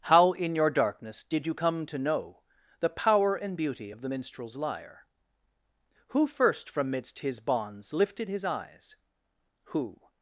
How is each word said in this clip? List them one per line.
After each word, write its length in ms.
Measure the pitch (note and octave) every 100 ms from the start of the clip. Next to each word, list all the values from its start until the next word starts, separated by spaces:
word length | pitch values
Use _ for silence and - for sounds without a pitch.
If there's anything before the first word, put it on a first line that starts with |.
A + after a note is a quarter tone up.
How, 260 | - E3 F3+
in 240 | F3+ E3+
your 160 | D#3+ D#3
darkness, 520 | C#3 A2 - A2 -
did 220 | - D#3
you 80 | D3+
come 320 | D#3+ E3+ E3
to 140 | D#3 C#3
know 420 | C#3 D3+ - - _ _ _ _
The 100 | -
power 460 | - A3 G#3+ G3+
and 200 | F#3+ G3+
beauty 360 | F3 D3+ B2 G#2
of 100 | G#2+
the 80 | C3
minstrel's 500 | C3+ B2 - A#2 B2+
lyre? 520 | D3+ F2 E2 - _ _ _ _ _ _ _ _ _ _ _
Who 180 | C#4 D4+
first 420 | - B3 D3+ -
from 220 | D3+ C3+
midst 280 | C3 B2+ -
his 200 | C#3+ A#2
bonds 520 | A2+ B2 G#2+ G#2 G#2
lifted 340 | D#3 G3+ - G#3
his 180 | G3 F#3
eyes? 500 | C3+ - D#2 - - _ _ _ _ _ _
Who 340 | _ D#3+ A#2 - _ _